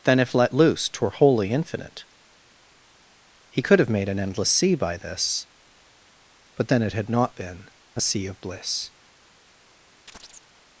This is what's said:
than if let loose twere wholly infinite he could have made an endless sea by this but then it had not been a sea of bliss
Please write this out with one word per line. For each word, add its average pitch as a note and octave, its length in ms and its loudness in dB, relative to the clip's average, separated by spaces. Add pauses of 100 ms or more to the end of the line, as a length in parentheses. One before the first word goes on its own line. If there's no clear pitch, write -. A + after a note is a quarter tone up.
than B2+ 160 6
if B2+ 140 0
let B2 180 4
loose C#3+ 380 2
twere G#2 220 -2
wholly A2+ 400 4
infinite - 540 -6 (1400)
he - 120 -2
could F#3+ 200 4
have B2 100 2
made G2 180 0
an G2 120 -4
endless F#2+ 300 -2
sea F3+ 260 2
by F2 200 -4
this - 520 -6 (1080)
but A2+ 140 -4
then B2 120 2
it G2+ 120 -2
had G#2+ 160 -6
not A#2+ 260 0
been F2+ 360 -14 (260)
a A2 60 -2
sea G2 260 0
of F#2+ 160 -10
bliss - 480 -8 (1900)